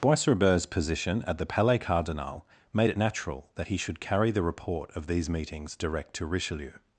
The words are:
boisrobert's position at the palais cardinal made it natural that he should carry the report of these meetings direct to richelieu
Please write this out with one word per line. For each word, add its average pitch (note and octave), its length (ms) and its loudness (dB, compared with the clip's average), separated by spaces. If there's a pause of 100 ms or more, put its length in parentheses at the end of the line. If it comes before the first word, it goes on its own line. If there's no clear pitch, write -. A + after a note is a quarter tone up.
boisrobert's G2 640 6
position E2+ 600 0
at F2 100 -2
the - 80 -2
palais A#2 320 2
cardinal D#2+ 720 -2 (260)
made A2 160 4
it G2+ 120 0
natural F2 580 -2
that E2+ 140 -6
he F#2+ 100 -2
should - 240 -6
carry G#2 280 2
the G2+ 140 0
report E2 540 -4
of D2+ 100 -8
these E2+ 220 0
meetings D#2 480 -6
direct D#2 380 -4
to F2+ 100 -6
richelieu D#2 480 -6 (260)